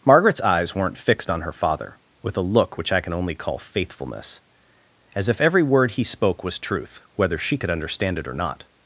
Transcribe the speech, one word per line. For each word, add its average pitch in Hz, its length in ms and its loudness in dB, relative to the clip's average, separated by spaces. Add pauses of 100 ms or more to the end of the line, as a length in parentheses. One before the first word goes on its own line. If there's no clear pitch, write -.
Margaret's 170 380 6
eyes 87 320 2
weren't 95 240 -2
fixed - 320 0
on 82 120 -2
her 80 100 -6
father - 460 -4 (240)
with 104 160 -4
a 101 40 -2
look 98 380 2
which 101 160 -2
I 92 80 4
can 85 140 -6
only 87 200 -4
call 71 220 -6
faithfulness, - 840 -8 (760)
as 98 120 0
if 117 140 0
every 165 220 4
word 131 300 4
he 123 100 -2
spoke - 420 0
was 90 140 -6
truth, - 420 -6 (140)
whether 85 240 0
she - 180 -2
could 87 140 -4
understand 85 480 -2
it 67 100 -8
or 64 60 -10
not. 78 320 -6 (200)